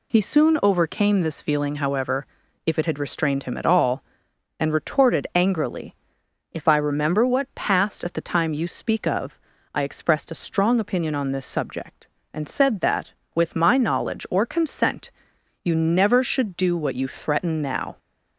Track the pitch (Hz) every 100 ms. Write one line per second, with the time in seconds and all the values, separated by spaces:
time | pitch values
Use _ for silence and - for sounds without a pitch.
0 | _ 220 - 294 311 311 208 180 165 -
1 | 202 202 160 - - 147 143 147 139 139
2 | 131 131 - _ _ _ - 160 156 139
3 | 143 - 147 139 127 123 135 175 131 131
4 | _ _ _ _ _ _ 156 156 - -
5 | 262 160 - 180 185 170 127 - - _
6 | _ _ _ _ _ 165 - 151 147 147
7 | 151 185 254 247 277 - - 185 208 -
8 | 180 - - 170 165 151 170 - - 220
9 | 165 110 123 _ _ _ _ - 139 -
10 | - 151 - 165 - - 208 240 208 180
11 | 160 147 135 135 - - 123 - - _
12 | - _ _ - 156 - 269 208 131 87
13 | - _ _ - 170 160 170 262 208 131
14 | 123 - - 180 233 - 320 - 151 -
15 | - _ _ _ _ _ 175 160 160 175
16 | 202 247 254 - 220 175 185 175 151 123
17 | 131 - - 147 - 160 143 95 80 -
18 | _ _ _